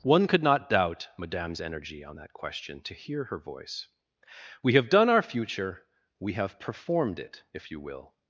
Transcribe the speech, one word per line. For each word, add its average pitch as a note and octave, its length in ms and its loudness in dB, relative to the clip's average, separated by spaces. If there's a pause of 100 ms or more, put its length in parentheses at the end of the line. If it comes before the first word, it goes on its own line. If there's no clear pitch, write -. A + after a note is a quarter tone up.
One D#3+ 220 6
could F#3 160 4
not C#3+ 260 2
doubt F2+ 480 0
madame's E2+ 460 -6
energy D2+ 420 -10
on D2+ 140 -16
that D#2 160 -18
question - 500 -12
to - 120 -14
hear C#3+ 320 -8
her F2+ 120 -8
voice. - 500 -12 (760)
"We B2 120 4
have B2+ 160 6
done G#3+ 180 8
our A#3 140 6
future, G2+ 600 -6 (380)
we G2 140 -4
have G2 260 -4
performed B2 580 -4
it, - 240 -16 (120)
if - 160 -14
you D#2 100 -12
will. C#2 320 -12 (180)